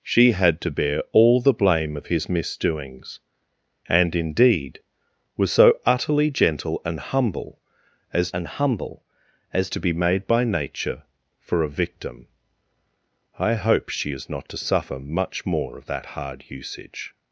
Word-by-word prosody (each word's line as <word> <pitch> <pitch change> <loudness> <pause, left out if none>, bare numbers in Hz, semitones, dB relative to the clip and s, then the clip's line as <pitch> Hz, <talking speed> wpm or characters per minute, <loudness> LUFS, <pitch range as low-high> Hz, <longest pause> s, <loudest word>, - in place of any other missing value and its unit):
She 120 +1 +6
had 90 -6 +2
to - - -2
bear 75 0 -1
all 120 +3 +6
the 140 +2 +5
blame 80 -8 +1
of 75 - -9
his 85 -3 -1
misdoings, 75 -6 -4 0.7
and 85 0 +3
indeed 85 - +2 0.6
was - - +1
so - - +8
utterly 150 +5 +2
gentle 80 - 0
and 80 -2 -4
humble 120 - -3 0.5
as 90 0 0
and 90 -1 -4
humble 130 - -3 0.5
as 95 0 -1
to - - -4
be 90 - +1
made 90 +3 0
by 115 +1 +3
nature 85 - -3 0.4
for 85 -2 -1
a 75 - -1
victim. 65 -3 -6 1.1
I 115 - +1
hope 110 0 +1
she 75 - -3
is 65 - -8
not - - -7
to - - -7
suffer 65 - -1
much 80 +8 -4
more - - -2
of - - -19
that - - -5
hard 70 -1 -9
usage. 65 0 -10
85 Hz, 150 wpm, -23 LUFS, 75-115 Hz, 1.1 s, so